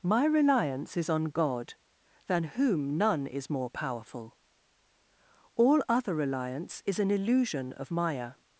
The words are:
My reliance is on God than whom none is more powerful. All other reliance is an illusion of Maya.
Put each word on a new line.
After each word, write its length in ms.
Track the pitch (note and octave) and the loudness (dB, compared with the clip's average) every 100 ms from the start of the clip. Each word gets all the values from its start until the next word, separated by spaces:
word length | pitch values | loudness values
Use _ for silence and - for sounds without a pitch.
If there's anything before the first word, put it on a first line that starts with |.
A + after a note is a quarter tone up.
My 220 | F3 A3 | 2 2
reliance 720 | D4+ D4+ C#4+ C4 D3+ C3+ D3 F3 | 4 4 4 4 2 -2 -4 -4
is 140 | E3 | 0
on 140 | D#3 | 0
God 500 | D#3 D#3+ D3+ B2 A#2+ - _ _ _ _ | 0 0 0 0 -6 -14 _ _ _ _
than 300 | - F3 D#3 | -2 -2 -2
whom 420 | A#3 C#4 E3 C#3 D3+ | 0 2 2 0 0
none 300 | G#3+ D#3+ C3+ | 2 0 -2
is 240 | C#3 - | -6 -4
more 180 | C#3+ B2+ | -4 -4
powerful. 680 | - D3 A#2+ G#2+ B2 A2+ _ _ _ _ _ _ _ _ _ _ _ _ | -4 -6 -6 -8 -12 -12 _ _ _ _ _ _ _ _ _ _ _ _
All 280 | - A#3+ D4+ - | 2 4 4 4
other 280 | A#3+ A#3 | 0 0
reliance 640 | D#3 C#3+ C3+ B2+ C3 F#3 - | -2 0 -2 -4 -6 -8 -8
is 160 | - F#3+ | -4 0
an 100 | G3 | 0
illusion 640 | G3+ G3 B3+ B3 C#3 B2+ | 2 2 2 2 -2 -6
of 200 | - C#3 | -8 -4
Maya. 440 | E3+ E3+ C#3 A#2+ C3 _ | 0 0 -2 -8 -12 _